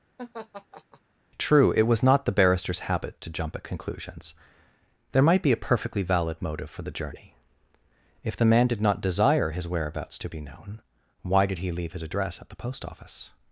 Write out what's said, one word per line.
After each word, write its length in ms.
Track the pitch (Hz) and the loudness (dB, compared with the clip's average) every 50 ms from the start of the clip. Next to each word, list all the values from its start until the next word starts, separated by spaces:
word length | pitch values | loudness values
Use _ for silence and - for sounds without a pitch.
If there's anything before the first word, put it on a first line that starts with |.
| _ _ _ - 247 233 _ 233 220 _ _ 202 _ _ - - _ _ - _ _ _ _ _ _ _ _ - | _ _ _ -16 -16 -12 _ -14 -14 _ _ -18 _ _ -20 -20 _ _ -20 _ _ _ _ _ _ _ _ -8
True, 340 | - - 151 147 123 - | 0 4 6 6 6 6
it 100 | - - | 4 4
was 200 | 110 117 117 - | 4 4 4 4
not 240 | - 127 135 139 - | 6 6 4 4 2
the 60 | - | 0
barrister's 480 | 95 - 95 92 92 90 - - 87 - | 2 4 4 6 4 2 0 -4 -6 -6
habit 400 | - - 92 85 - - - _ | -2 -2 -2 -2 -2 -6 -10 _
to 100 | - 85 | -14 -10
jump 260 | 78 - 82 78 - | -6 -6 -6 -6 -6
at 80 | - - | -10 -8
conclusions. 720 | - 90 - - - - - - - - 82 - - - - - _ _ _ _ _ _ _ _ _ _ _ _ _ | -8 -8 -6 -6 -8 -8 -8 -10 -12 -14 -12 -12 -12 -14 -14 -20 _ _ _ _ _ _ _ _ _ _ _ _ _
There 100 | - 135 | 2 4
might 200 | 139 160 180 190 | 6 6 4 4
be 100 | - 147 | 4 2
a 40 | 117 | 2
perfectly 460 | - - - 123 110 - - - 107 | 2 2 0 0 0 0 -4 -2 -2
valid 340 | 92 85 92 87 85 82 80 _ | 0 2 0 0 0 -2 -4 _
motive 300 | 90 80 76 76 78 78 | -6 -6 -6 -6 -8 -10
for 120 | - - | -10 -10
the 80 | 80 80 | -10 -8
journey. 440 | 76 - 78 71 - - - - _ _ _ _ _ _ _ _ _ _ _ _ _ _ _ _ _ _ | -6 -6 -8 -8 -8 -14 -20 -20 _ _ _ _ _ _ _ _ _ _ _ _ _ _ _ _ _ _
If 140 | - 117 - | -8 -8 0
the 100 | - 117 | 2 4
man 220 | 113 113 117 123 120 | 6 6 6 4 2
did 120 | 120 101 | 0 0
not 200 | 107 104 98 98 | 0 0 0 0
desire 500 | 98 95 87 98 104 127 156 147 87 80 | 0 -2 2 4 4 4 4 2 0 -2
his 180 | 78 90 87 87 | -2 -4 -4 -2
whereabouts 500 | 90 85 78 76 78 80 73 - - - | -2 -2 -2 -2 -6 -8 -8 -8 -8 -8
to 100 | - - | -8 -8
be 120 | - 78 | -8 -8
known, 400 | 73 65 67 - 95 101 104 110 _ _ _ _ _ _ _ _ - | -10 -10 -14 -14 -12 -12 -12 -14 _ _ _ _ _ _ _ _ -4
why 240 | 92 92 98 101 | 2 2 2 2
did 120 | 95 95 82 | 2 0 -4
he 120 | 92 90 | -4 -4
leave 220 | 82 85 87 82 - | -4 -4 -6 -6 -6
his 100 | 82 82 | -8 -8
address 380 | 80 - 101 98 95 - - | -6 -4 -4 -4 -4 -6 -8
at 80 | - _ | -10 _
the 60 | - | -16
post 300 | - - - 131 - - | -10 -8 -8 -8 -8 -10
office? 480 | - - - - - - - - - _ _ _ _ | -12 -12 -14 -16 -14 -14 -14 -14 -16 _ _ _ _